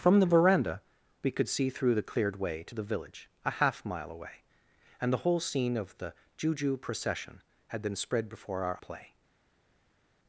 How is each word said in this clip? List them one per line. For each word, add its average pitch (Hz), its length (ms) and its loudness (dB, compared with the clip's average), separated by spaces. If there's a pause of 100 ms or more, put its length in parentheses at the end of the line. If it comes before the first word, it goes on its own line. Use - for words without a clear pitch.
From 196 180 8
the 180 120 4
veranda 165 500 4 (400)
we - 80 0
could - 180 0
see 135 220 -2
through 123 240 2
the 107 80 2
cleared 101 380 -2
way 85 240 -2
to - 120 -14
the 107 160 -6
village, 85 400 -8 (140)
a 139 60 0
half - 340 -2
mile 82 260 -6
away, - 360 -14 (520)
and 123 140 0
the 127 120 -2
whole 175 160 2
scene 123 360 -2
of 101 220 -6
the 85 160 -8 (240)
juju 143 400 -2
procession - 640 -6 (260)
had 110 140 -6
been 101 140 -2
spread 113 340 -2
before 95 340 -6
our 90 180 -4
a - 80 -20
play. - 320 -16 (1120)